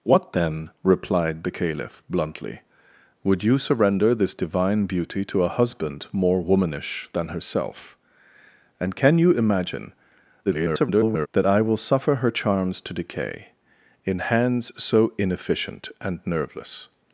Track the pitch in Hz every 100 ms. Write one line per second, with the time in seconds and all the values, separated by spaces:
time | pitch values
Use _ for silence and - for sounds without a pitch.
0 | 107 175 - 92 82 78 80 _ 95 92
1 | - 92 80 80 87 - 87 78 55 -
2 | - 90 78 76 52 - _ _ _ _
3 | _ _ 98 95 104 135 - 120 101 98
4 | 107 117 95 - 82 92 92 107 98 90
5 | 82 98 95 98 87 - 120 - 78 71
6 | - 101 92 92 85 95 90 73 - -
7 | - - 82 85 - 107 55 - - _
8 | _ _ _ _ - _ _ _ 92 -
9 | 135 165 175 135 110 95 90 55 53 _
10 | _ _ _ _ 101 78 80 78 76 104
11 | 113 107 76 101 95 101 110 107 - 135
12 | - 139 120 - 107 98 92 92 - 90
13 | 85 - 57 50 - _ _ _ _ _
14 | - 92 - 117 123 123 117 - - 110
15 | 113 - 95 90 - 80 - - - -
16 | 98 85 - 82 69 65 60 - - _
17 | _